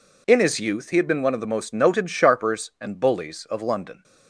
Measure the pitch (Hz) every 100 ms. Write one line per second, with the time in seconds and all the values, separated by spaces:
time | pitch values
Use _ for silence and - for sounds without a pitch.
0 | _ _ - 247 175 - 107 107 - 175
1 | 160 151 131 123 110 110 - 110 156 202
2 | 180 - 151 123 110 110 - _ 104 92
3 | 127 107 80 78 - 107 113 104 87 -
4 | _ _